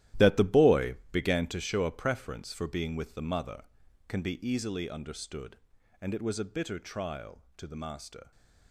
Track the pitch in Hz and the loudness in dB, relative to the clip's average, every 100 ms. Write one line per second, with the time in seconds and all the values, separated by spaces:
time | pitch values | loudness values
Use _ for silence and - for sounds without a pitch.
0 | _ - 104 - 95 127 151 76 64 64 | _ 6 8 8 6 8 8 8 2 -6
1 | - 87 95 87 85 90 - 104 87 - | -4 0 2 2 0 -4 -2 0 0 -2
2 | 131 120 - 62 50 - 85 85 80 80 | -4 -4 -6 -10 -12 -8 -4 -2 -4 -4
3 | 76 - 78 90 67 50 - _ - _ | -6 -8 -4 -4 -4 -12 -16 _ -20 _
4 | - 95 90 - 120 123 110 92 87 80 | -6 -4 -4 -4 -4 -4 -2 -4 -4 -8
5 | 73 73 - 78 62 - _ - _ _ | -10 -10 -10 -10 -12 -18 _ -20 _ _
6 | 95 104 113 104 95 160 160 92 - 107 | -6 -4 -4 -4 -4 -6 -6 -8 -8 -6
7 | 92 69 53 50 - - 82 78 80 71 | -6 -6 -12 -18 -20 -16 -12 -10 -8 -10
8 | - - - _ _ _ - | -14 -18 -20 _ _ _ -20